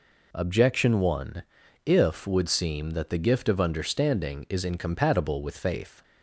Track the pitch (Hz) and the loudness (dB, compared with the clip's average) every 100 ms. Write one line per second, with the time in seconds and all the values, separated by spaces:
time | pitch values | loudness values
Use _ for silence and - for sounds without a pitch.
0 | _ _ _ - 90 98 127 - 127 110 | _ _ _ -4 0 4 4 4 2 4
1 | 92 71 71 82 - _ - _ - 185 | 2 0 -6 -12 -16 _ -20 _ 2 4
2 | 82 - - 92 85 - 85 76 78 80 | 4 0 0 0 0 -2 -2 -4 -4 -4
3 | 78 87 90 127 - 95 87 80 - - | -4 -2 0 0 0 2 0 0 -4 -2
4 | 147 113 73 69 - 95 90 87 90 85 | 0 0 -2 -8 -6 -4 -4 -4 -4 0
5 | 151 101 76 71 73 - 92 - - - | 2 2 0 -4 -6 -4 -4 -4 -10 -20
6 | _ _ | _ _